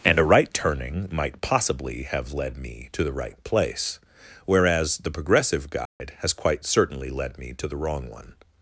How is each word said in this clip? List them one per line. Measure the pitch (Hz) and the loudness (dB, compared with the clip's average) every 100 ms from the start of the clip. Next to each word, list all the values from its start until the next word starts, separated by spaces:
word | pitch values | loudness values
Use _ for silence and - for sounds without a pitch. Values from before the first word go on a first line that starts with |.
And | 90 82 | 4 4
a | |
right | 80 113 - | 6 6 6
turning | - 82 69 62 80 95 | -2 -2 -2 -4 -6 -4
might | 82 73 - | -2 -4 -4
possibly | - 131 - 67 65 60 | -2 0 0 -4 -4 -8
have | 64 69 65 | -4 -6 -4
led | 71 65 65 | -6 -6 -8
me | 62 58 - | -12 -12 -10
to | - | -4
the | 78 | -2
right | 65 58 - | -2 -8 -10
place; | - 107 65 - - - _ _ - - | 0 2 2 -2 -8 -8 _ _ -20 -12
whereas | - 95 90 82 78 - | 2 6 6 4 0 -2
the | - | -4
progressive | 76 78 123 135 78 71 | -6 4 4 4 -2 -2
guide | 62 58 _ 67 - | -6 -6 _ -16 -6
has | - | -4
quite | - 80 76 - | 0 0 0 2
certainly | 117 95 69 65 | 4 4 0 -6
led | 65 65 62 | -4 -6 -8
me | 62 | -12
to | 62 76 | -8 -6
the | |
wrong | 71 78 73 62 | -4 -2 -2 -6
one. | 55 55 - _ _ | -12 -16 -20 _ _